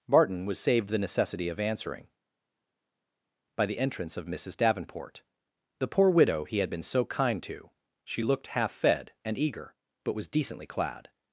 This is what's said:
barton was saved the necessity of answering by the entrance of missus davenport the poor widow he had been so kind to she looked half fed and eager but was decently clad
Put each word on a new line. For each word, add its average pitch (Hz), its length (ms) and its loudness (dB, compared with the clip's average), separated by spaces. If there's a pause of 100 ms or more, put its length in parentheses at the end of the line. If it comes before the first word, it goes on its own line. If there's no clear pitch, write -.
barton 104 400 4
was 101 100 0
saved 117 320 2
the 107 80 0
necessity 98 500 0
of 85 120 -4
answering 107 480 -4 (1500)
by 107 100 2
the 98 140 -4
entrance 117 380 -4
of 82 100 -8
missus 85 300 -4
davenport 98 680 -2 (560)
the 131 80 -2
poor 190 240 4
widow 107 320 6
he 104 160 -4
had 90 140 0
been 82 100 -4
so 123 240 0
kind 120 380 -2
to 80 260 -12 (340)
she - 200 -6
looked 131 240 -2
half 117 240 -2
fed 80 420 0 (100)
and 110 140 -4
eager 143 380 -6 (280)
but 120 120 -2
was 104 120 -4
decently 139 380 -2
clad 69 460 -6 (220)